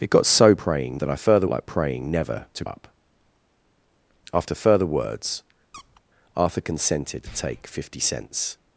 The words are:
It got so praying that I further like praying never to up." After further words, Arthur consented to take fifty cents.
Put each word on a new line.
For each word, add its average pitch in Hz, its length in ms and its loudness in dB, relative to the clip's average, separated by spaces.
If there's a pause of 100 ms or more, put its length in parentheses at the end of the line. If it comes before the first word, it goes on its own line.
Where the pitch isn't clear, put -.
It - 80 -6
got - 160 6
so 107 300 8
praying 69 460 -4
that 69 120 -2
I 71 60 -2
further 104 320 4
like - 160 -4
praying 69 460 -4
never 80 440 -4
to - 100 -10
up." - 220 -12 (1400)
After 85 240 -2
further 101 300 4
words, 60 580 -4 (920)
Arthur 87 260 0
consented 76 640 -4
to - 120 -14
take - 340 -8
fifty - 320 -12
cents. - 580 -6 (180)